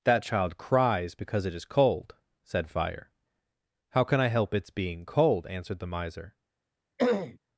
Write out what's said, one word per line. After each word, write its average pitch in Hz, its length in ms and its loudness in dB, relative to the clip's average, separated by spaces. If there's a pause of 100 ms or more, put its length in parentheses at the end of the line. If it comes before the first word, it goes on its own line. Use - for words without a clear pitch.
That 120 200 4
child 92 340 -2
cries 113 560 0
because 101 320 -4
it 90 80 -4
is 85 100 -10
cold," 123 520 2 (280)
said 82 280 -4
Fire, - 400 -6 (800)
"How 127 120 2
can 135 160 2
I 127 100 2
help 113 220 0
its 104 200 -4
being 87 340 -6
cold?" 139 420 2
answered 92 340 -8
the 92 80 -8
Miser. 87 480 -8 (1200)